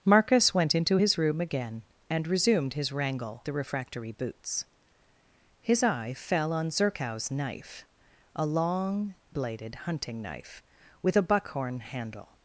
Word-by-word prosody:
Marcus 215 +5 +8
went 170 -5 +4
into 165 +3 +4
his 200 0 +5
room 155 +1 +1
again 125 -9 -4 0.3
and 160 0 -1
resumed 180 - +3
his 145 -1 -2
wrangle 130 -5 -4
the 145 - -4
refractory 130 -5 -5
boots. 110 - -4 1.0
His 235 +1 +3
eye 125 - 0
fell 160 +1 0
on 160 0 -1
Zerkow's 140 - 0
knife, 135 -3 -6 0.5
a 155 - -1
long, 185 +6 -1
bladed 115 -6 -6
hunting 120 -9 -5
knife, 100 - -11 0.4
with 185 +2 +3
a 205 - +7
buckhorn 135 -11 -1
handle. 115 -3 -9
150 Hz, 135 wpm, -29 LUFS, 125-185 Hz, 1.0 s, Marcus